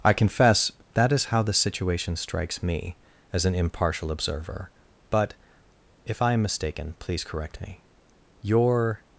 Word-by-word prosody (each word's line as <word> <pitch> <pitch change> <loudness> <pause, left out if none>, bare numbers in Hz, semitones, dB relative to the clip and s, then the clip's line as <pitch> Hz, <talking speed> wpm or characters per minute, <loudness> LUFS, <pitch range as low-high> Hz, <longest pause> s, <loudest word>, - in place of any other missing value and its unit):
I 105 - +7
confess 110 -1 +5 0.2
that 115 +4 +4
is 140 -2 +3
how 115 -1 +1
the 105 -1 -2
situation 90 -3 +1
strikes - - -5
me, 90 0 -4 0.4
as 90 +1 +1
an 95 -1 +2
impartial 85 -2 -1
observer; 80 +4 -5 0.4
but 105 -2 +1 0.7
if - - -3
I 120 0 +4
am 115 - +2
mistaken, 80 -5 -4
please - - -4
correct 80 0 -9
me." - - -14 0.6
"Your 115 0 +2
95 Hz, 145 wpm, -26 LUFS, 85-110 Hz, 0.7 s, I